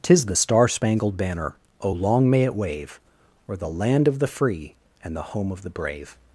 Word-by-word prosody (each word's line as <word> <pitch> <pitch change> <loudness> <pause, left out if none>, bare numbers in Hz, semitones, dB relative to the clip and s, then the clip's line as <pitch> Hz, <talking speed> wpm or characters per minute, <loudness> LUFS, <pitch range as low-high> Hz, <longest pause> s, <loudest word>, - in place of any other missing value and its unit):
'Tis 175 -5 +6
the 95 -3 -5
Star 115 +5 +5
Spangled 110 -3 0
Banner 85 -7 -4 0.3
oh, 100 - -1
long 100 +7 +2
may 130 0 +5
it 130 - -1
wave 75 -9 -7 0.5
O'er - - -6
the - - -7
land 125 - +2
of 135 -2 +1
the 145 - +1
free 105 - -3 0.3
and 80 - -9
the 80 - -6
home 95 +3 -5
of 95 +1 -12
the - - -10
brave! 75 0 -8
105 Hz, 210 wpm, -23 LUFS, 85-125 Hz, 0.5 s, Tis